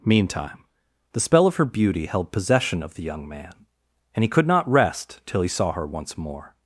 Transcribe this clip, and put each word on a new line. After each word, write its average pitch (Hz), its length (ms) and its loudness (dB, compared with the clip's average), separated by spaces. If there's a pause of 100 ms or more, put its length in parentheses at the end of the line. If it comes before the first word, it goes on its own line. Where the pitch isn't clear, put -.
Meantime, 95 600 0 (480)
the 117 60 -4
spell 165 260 4
of 185 120 2
her 160 80 2
beauty 98 420 0
held 90 240 -4
possession 101 500 0
of 76 140 -12
the - 80 -12
young 76 240 -10
man, 73 240 -16 (640)
and 113 80 2
he 113 60 0
could 160 180 2
not 180 200 2
rest 123 600 0
till 95 160 -2
he 90 40 0
saw 90 260 -2
her 85 120 -4
once 76 320 -10
more. 73 380 -12 (100)